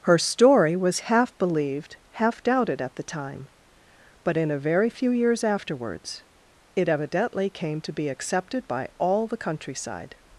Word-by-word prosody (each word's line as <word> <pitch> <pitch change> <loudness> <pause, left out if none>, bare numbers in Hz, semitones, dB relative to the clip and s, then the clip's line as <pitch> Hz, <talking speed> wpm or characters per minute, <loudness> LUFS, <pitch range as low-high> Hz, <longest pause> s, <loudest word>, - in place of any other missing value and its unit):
Her 175 -2 +7
story 195 - +6
was 180 -1 +1
half 235 +1 +2
believed, 150 -6 -2
half 230 0 0
doubted 245 - +1
at 125 0 -6
the - - -8
time, 140 -4 -10 0.7
but 175 -2 0
in 160 -1 +1
a 145 - -1
very 165 +10 +2
few 250 +1 -1
years 235 -1 +2
afterwards 180 - -4 0.5
it 180 -3 +2
evidently 185 +6 -1
came 155 -5 -6
to - - -8
be 150 -3 -3
accepted 185 - -4
by - - -5
all 200 +5 +1
the 235 - -6
countryside. 155 -7 -8
180 Hz, 155 wpm, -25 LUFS, 150-225 Hz, 0.7 s, Her